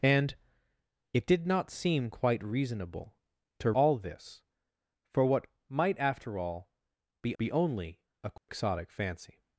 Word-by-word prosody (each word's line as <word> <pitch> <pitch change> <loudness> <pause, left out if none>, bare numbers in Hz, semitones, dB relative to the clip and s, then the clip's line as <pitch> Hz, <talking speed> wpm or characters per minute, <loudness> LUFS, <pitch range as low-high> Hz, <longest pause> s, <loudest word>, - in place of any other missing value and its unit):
And' 140 0 +6 0.8
it 125 - +2
did 180 -1 +5
not 185 0 +2
seem 150 -10 0
quite 120 0 +1
reasonable 105 -7 -4 0.4
to 115 - +3
all 145 +1 +6
this 95 -5 -13 0.7
for 130 - +5
what 130 -1 +3 0.2
might 165 +7 +1
after 130 -6 -1
all 90 0 -6 0.5
be 120 0 -2
be 115 0 -1
only 120 - -1 0.2
a - - -5
Quixotic - - -4
fancy. - - -6
130 Hz, 130 wpm, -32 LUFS, 110-145 Hz, 0.8 s, And